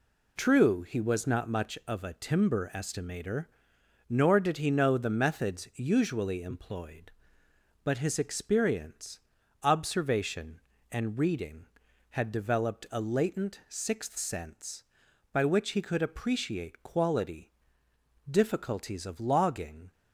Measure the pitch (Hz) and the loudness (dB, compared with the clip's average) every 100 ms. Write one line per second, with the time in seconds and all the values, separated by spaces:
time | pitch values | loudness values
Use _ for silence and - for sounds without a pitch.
0 | _ _ _ - - 277 151 90 87 127 | _ _ _ -2 4 8 8 6 -2 -2
1 | 110 113 - 120 113 110 107 - - 107 | 2 0 2 0 0 -2 -2 -8 -8 -6
2 | 92 - - 165 208 110 90 98 - - | -6 -10 -2 2 2 2 -2 -8 -8 -8
3 | 87 90 85 123 170 _ _ _ _ _ | -8 -8 -4 -6 -6 _ _ _ _ _
4 | _ 123 151 202 180 151 151 143 135 131 | _ 4 6 6 2 0 0 4 4 4
5 | 120 110 135 - 104 87 - - 127 240 | 0 2 0 0 -4 -4 -14 -8 0 2
6 | 220 117 98 92 87 90 - 95 80 80 | 2 -2 -2 -4 -6 -10 -8 -10 -10 -14
7 | 87 _ _ _ _ _ _ _ - 127 | -20 _ _ _ _ _ _ _ -4 0
8 | 151 - 139 - - 214 214 98 78 - | 0 0 -2 -4 0 2 4 0 -6 -16
9 | - - _ _ _ _ 139 160 156 190 | -16 -18 _ _ _ _ 2 2 2 -2
10 | 143 113 95 - 80 82 _ _ _ 117 | 2 0 0 -8 -10 -16 _ _ _ -4
11 | 113 113 165 151 82 80 90 _ _ _ | -4 0 0 0 -6 -12 -20 _ _ _
12 | _ - 113 110 104 117 113 104 - 120 | _ -4 -2 -2 0 2 0 -4 -8 -4
13 | 110 123 180 190 196 - _ - - 220 | 0 0 0 0 -6 -8 _ -8 -4 -4
14 | - - - 87 82 - - - _ _ | -6 -8 -6 -6 -8 -12 -14 -14 _ _
15 | _ _ _ 139 139 190 214 202 - 170 | _ _ _ 0 2 2 0 -4 -2 -2
16 | 160 - 240 247 - 98 85 - - 170 | -2 -4 -2 -2 -2 -6 -6 -12 -6 0
17 | 170 143 92 78 - _ _ _ _ _ | 2 2 0 -8 -16 _ _ _ _ _
18 | _ _ - 160 214 - - 101 - 95 | _ _ 0 2 2 0 -2 -4 -4 -8
19 | 92 85 117 143 185 113 78 78 90 _ | -8 -4 2 4 4 0 -10 -12 -20 _
20 | _ | _